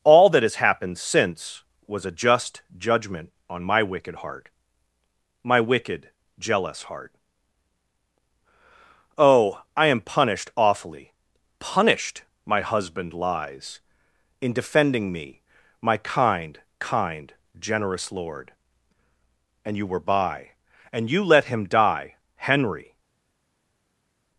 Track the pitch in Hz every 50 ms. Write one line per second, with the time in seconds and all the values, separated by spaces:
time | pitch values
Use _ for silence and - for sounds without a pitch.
0 | _ 151 151 165 190 202 156 139 113 104 - - 123 107 95 - - 90 87 -
1 | - - - 160 117 92 82 - - - - - _ _ _ _ _ - 104 101
2 | - - 85 - 117 120 123 123 - - - - _ _ - 92 90 113 117 113
3 | 107 101 95 80 80 - _ _ _ _ 87 87 87 92 104 110 110 95 92 82
4 | - 90 78 - - 76 69 67 _ - _ _ _ _ _ _ _ _ _ _
5 | _ _ _ _ _ _ _ _ _ 120 123 120 113 113 127 117 - - 90 -
6 | - _ _ _ _ _ _ - - 110 110 98 90 80 71 - - - 85 71
7 | 65 - _ _ _ _ _ _ _ _ _ _ _ _ _ _ _ _ _ _
8 | _ _ _ _ _ _ _ _ _ _ _ _ _ _ _ - - _ _ _
9 | _ _ _ - 151 139 135 123 110 98 92 - - _ _ 143 156 156 131 113
10 | - - - 156 143 117 98 90 - - _ - 110 104 98 - - 87 78 69
11 | 67 _ _ _ _ _ _ _ _ _ _ _ - - - 190 214 226 117 -
12 | - - - - _ _ _ _ _ - 104 101 90 - 110 107 95 85 80 95
13 | 90 82 82 85 90 90 87 80 76 71 67 67 - - - - _ _ _ _
14 | _ _ _ _ _ _ _ _ 135 123 113 127 113 - - 156 147 143 131 117
15 | 104 92 87 82 76 67 65 _ _ _ _ _ _ _ _ _ - 113 110 104
16 | - - - 147 131 113 98 87 82 78 73 - _ _ _ _ - - 135 117
17 | 98 85 80 78 71 - _ _ _ _ _ 90 85 104 110 107 104 95 92 87
18 | - - 101 95 87 82 76 67 64 _ _ _ _ _ _ _ _ _ _ _
19 | _ _ _ _ _ _ _ _ _ _ _ _ _ 107 107 101 104 92 90 87
20 | 76 104 98 98 92 85 76 67 67 - _ _ _ _ _ _ _ - - 117
21 | 113 113 143 190 208 170 156 143 131 - 127 110 101 87 113 113 107 98 82 73
22 | 71 - _ _ _ _ _ _ - - 135 143 135 104 82 67 - _ _ _
23 | _ _ _ _ _ _ _ _ _ _ _ _ _ _ _ _ _ _ _ _
24 | _ _ _ _ _ _ _